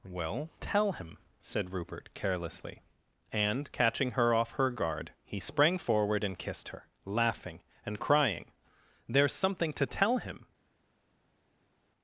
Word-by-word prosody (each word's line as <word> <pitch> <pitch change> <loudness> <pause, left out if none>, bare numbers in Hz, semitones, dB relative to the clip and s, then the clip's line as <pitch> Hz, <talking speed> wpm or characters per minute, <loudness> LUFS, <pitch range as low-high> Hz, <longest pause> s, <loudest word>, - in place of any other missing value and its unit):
"Well, 90 - -5
tell 205 -1 +1
him," 80 - -12 0.2
said 90 - -4
Rupert, 90 -3 -7
carelessly; 90 -3 -4 0.5
and, 110 +7 0
catching 125 +2 +2
her 120 -2 +3
off 115 0 +1
her 130 -1 +2
guard, 80 -10 -3
he 100 - -7
sprang 150 - +4
forward 105 - +1
and 95 -3 -3
kissed - - -4
her, - - -13 0.2
laughing, 100 -5 -1 0.2
and 105 0 -5
crying, 145 - +2 0.6
"There's 140 +1 +4
something 185 -5 +3
to 140 - +1
tell 200 - +2
him!" - - -9
115 Hz, 130 wpm, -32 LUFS, 95-145 Hz, 0.6 s, sprang